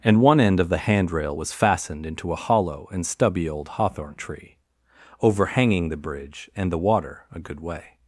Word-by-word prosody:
And 110 -1 +6
one 145 +5 +7
end 100 -7 +4
of 90 -2 +1
the 90 - 0
handrail 85 -9 0
was - - -6
fastened 80 +1 0
into 80 0 -8
a - - -4
hollow - - 0
and 90 -2 -5
stubby 85 0 0
old 75 -1 -9
hawthorn 75 -1 -4
tree, - - -13 0.6
overhanging 105 -3 +2
the 80 - -6
bridge 75 -1 -11
and 95 -3 -3
the 85 - -2
water 105 +3 -1
a - - -12
good 75 - -13
way. 80 -1 -11
85 Hz, 185 wpm, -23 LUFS, 75-105 Hz, 0.6 s, one